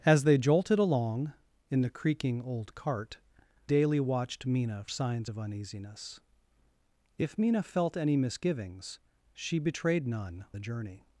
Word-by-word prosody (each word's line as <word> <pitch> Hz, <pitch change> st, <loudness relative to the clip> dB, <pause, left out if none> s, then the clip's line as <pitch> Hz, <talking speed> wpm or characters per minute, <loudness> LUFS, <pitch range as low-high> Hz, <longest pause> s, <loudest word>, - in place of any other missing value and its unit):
As 155 Hz, -3 st, +8 dB
they 150 Hz, -1 st, +8 dB
jolted 170 Hz, -, +4 dB
along, 140 Hz, -, +1 dB, 0.4 s
in 135 Hz, -2 st, +3 dB
the 125 Hz, -, +1 dB
creaking 135 Hz, -3 st, -1 dB
old 120 Hz, -5 st, -7 dB
cart, -, -, -5 dB, 0.5 s
Daily 145 Hz, +1 st, +4 dB
watched 130 Hz, -1 st, -2 dB
Mina 115 Hz, -5 st, -1 dB
signs 120 Hz, -3 st, -3 dB
of 110 Hz, -2 st, -8 dB
uneasiness. 105 Hz, -1 st, -10 dB, 1.0 s
If 160 Hz, +3 st, -3 dB
Mina 220 Hz, -1 st, +3 dB
felt 175 Hz, 0 st, -1 dB
any 150 Hz, -3 st, +2 dB
misgivings 115 Hz, -, -2 dB, 0.3 s
she 165 Hz, -, -3 dB
betrayed 165 Hz, -1 st, 0 dB
none 100 Hz, -5 st, -6 dB
the 100 Hz, -, -11 dB
journey. 105 Hz, -3 st, -9 dB
130 Hz, 135 wpm, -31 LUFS, 110-155 Hz, 1.0 s, As